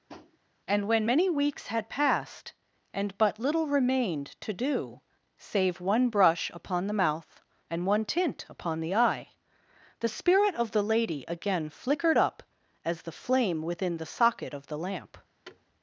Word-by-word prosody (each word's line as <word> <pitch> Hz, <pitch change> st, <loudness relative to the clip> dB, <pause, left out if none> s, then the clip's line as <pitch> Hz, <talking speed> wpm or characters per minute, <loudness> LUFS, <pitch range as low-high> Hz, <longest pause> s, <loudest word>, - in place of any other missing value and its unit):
And 205 Hz, 0 st, +1 dB
when 225 Hz, 0 st, +3 dB
many 305 Hz, +11 st, +4 dB
weeks 290 Hz, -4 st, 0 dB
had 225 Hz, -1 st, -3 dB
passed, 290 Hz, +1 st, 0 dB, 0.4 s
and 200 Hz, 0 st, -3 dB
but 215 Hz, 0 st, +2 dB
little 305 Hz, +6 st, +1 dB
remained 255 Hz, -, 0 dB
to 215 Hz, -, -4 dB
do, 260 Hz, +9 st, -3 dB, 0.4 s
save 185 Hz, -3 st, -1 dB
one 220 Hz, +7 st, +3 dB
brush 185 Hz, -6 st, +4 dB
upon 175 Hz, +1 st, -3 dB
the 205 Hz, -, -2 dB
mouth 165 Hz, -6 st, -1 dB, 0.3 s
and 170 Hz, +2 st, -2 dB
one 210 Hz, +2 st, +3 dB
tint 340 Hz, -, -1 dB
upon 160 Hz, -1 st, -5 dB
the 165 Hz, +4 st, -2 dB
eye, 240 Hz, +2 st, +2 dB, 0.7 s
the 230 Hz, -, +1 dB
spirit 380 Hz, -, +3 dB
of 235 Hz, -2 st, -2 dB
the 210 Hz, -2 st, +3 dB
lady 220 Hz, -, 0 dB
again 170 Hz, -2 st, -2 dB
flickered 310 Hz, -, +1 dB
up -, -, +2 dB, 0.4 s
as 170 Hz, 0 st, -3 dB
the 165 Hz, 0 st, -8 dB
flame 225 Hz, -11 st, 0 dB
within 175 Hz, 0 st, -2 dB
the 160 Hz, -, -7 dB
socket 235 Hz, -6 st, +1 dB
of 140 Hz, 0 st, -10 dB
the 150 Hz, -1 st, -6 dB
lamp. 185 Hz, +4 st, -6 dB
205 Hz, 155 wpm, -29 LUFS, 170-250 Hz, 0.7 s, many